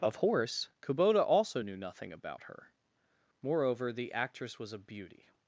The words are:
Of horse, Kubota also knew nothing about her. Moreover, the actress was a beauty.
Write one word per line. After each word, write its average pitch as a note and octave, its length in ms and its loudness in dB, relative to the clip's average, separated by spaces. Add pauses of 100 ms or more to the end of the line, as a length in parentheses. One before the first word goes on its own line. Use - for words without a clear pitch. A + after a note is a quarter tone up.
Of A2+ 140 2
horse, F3 540 2 (120)
Kubota F#3+ 420 4
also F3+ 380 4
knew G2+ 160 -4
nothing F#2+ 380 -8
about D#2+ 300 -10
her. - 280 -18 (720)
Moreover, B2+ 480 2
the A#2+ 220 -4
actress B2 440 -4
was G#2+ 140 -8
a G#2+ 80 -8
beauty. G2 460 -12 (220)